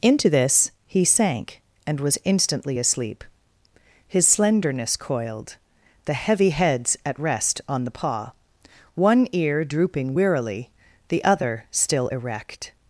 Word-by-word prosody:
Into 245 -1 +4
this 135 -4 +4 0.2
he 185 -2 0
sank 205 +3 +2 0.2
and 150 -1 -4
was 145 0 +1
instantly 150 -8 0
asleep, 120 -2 -1 0.8
his 180 -3 +3
slenderness 180 - +3
coiled, 115 -5 -8 0.5
the 150 - -3
heavy 195 +6 +1
heads 145 -8 +1
at 140 -2 -6
rest 160 -3 -1
on 130 -2 -4
the 125 - -7
paw, - - -6 0.6
one 225 +8 +4
ear 155 -3 -1
drooping 145 -3 -3
wearily, 125 - -1 0.4
the 170 - -2
other 120 - 0
still 130 -5 +1
erect. 120 -4 -9
145 Hz, 125 wpm, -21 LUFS, 125-185 Hz, 0.8 s, Into